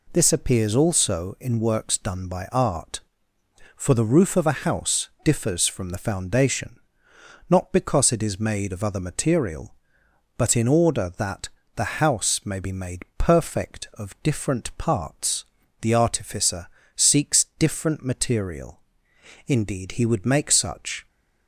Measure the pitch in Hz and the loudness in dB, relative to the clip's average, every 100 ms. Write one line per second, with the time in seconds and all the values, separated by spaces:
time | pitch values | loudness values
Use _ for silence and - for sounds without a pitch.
0 | - 175 - 156 - 120 107 113 165 160 | -2 2 4 2 2 2 4 4 4 2
1 | - 85 90 - 127 113 113 110 - - | 0 -2 -4 -8 -2 0 0 0 -2 -4
2 | 110 92 92 90 95 127 123 82 - - | -4 -6 -8 -8 -4 0 0 -2 -8 -14
3 | _ _ _ _ _ _ - _ - 117 | _ _ _ _ _ _ -20 _ 0 2
4 | 110 143 196 185 156 135 175 95 78 - | 6 4 6 2 0 0 -2 -2 -2 -4
5 | - _ 151 143 113 87 - - 92 90 | -4 _ 0 0 -2 -2 -2 -4 -10 -6
6 | - 95 92 120 135 - - - _ _ | -4 -4 -2 2 2 0 -8 -16 _ _
7 | _ _ - - - 180 - 185 - 147 | _ _ -20 -20 2 2 4 -2 2 2
8 | 123 110 110 95 110 104 98 90 107 101 | 2 0 -4 -2 -2 -2 -4 -4 -4 -4
9 | 90 - 156 175 110 76 62 - _ _ | -6 -4 0 0 -2 -8 -12 -20 _ _
10 | _ _ _ - 123 120 113 156 170 131 | _ _ _ -2 0 2 4 4 4 0
11 | 90 - 101 98 - _ _ - 104 - | -6 -6 -8 -6 -14 _ _ -6 -6 0
12 | 156 110 - - 107 95 95 92 90 90 | 0 2 -2 -4 -4 -6 -6 -8 -10 -12
13 | - _ - 170 - 113 - - - - | -16 _ 4 4 2 -6 -6 -10 -16 -12
14 | 101 - 151 143 - 123 - - - 127 | -14 -4 -4 -2 -4 -4 -6 -6 -2 -2
15 | 73 _ - - - _ _ _ 113 117 | -4 _ -6 -4 -8 _ _ _ 2 4
16 | 117 - - 104 - 87 82 _ _ - | 2 0 -8 -2 -2 -2 -14 _ _ 0
17 | - 147 147 - - _ 160 - 160 151 | 4 4 4 0 0 _ 0 2 -4 -2
18 | 127 139 - 113 95 73 62 - _ _ | -4 -4 0 0 -2 -8 -12 -18 _ _
19 | _ _ - - - 127 104 95 92 - | _ _ -20 -18 0 0 0 -6 -6 0
20 | 117 113 117 143 147 - 98 60 - - | 2 2 2 0 2 0 0 -8 -12 -12
21 | _ _ _ _ | _ _ _ _